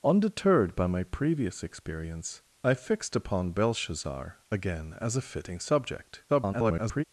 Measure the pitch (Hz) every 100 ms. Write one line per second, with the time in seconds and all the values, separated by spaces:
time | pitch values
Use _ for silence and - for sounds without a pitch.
0 | 147 196 208 - 196 170 92 - 90 90
1 | 90 - 143 160 101 - - - - 80
2 | 82 82 - - _ _ 127 131 - 214
3 | - 120 - 95 90 87 113 113 - 78
4 | 78 67 65 - _ 104 95 82 78 -
5 | 117 127 - - - 87 - 147 120 -
6 | - - _ 143 101 98 113 85 110 -
7 | 151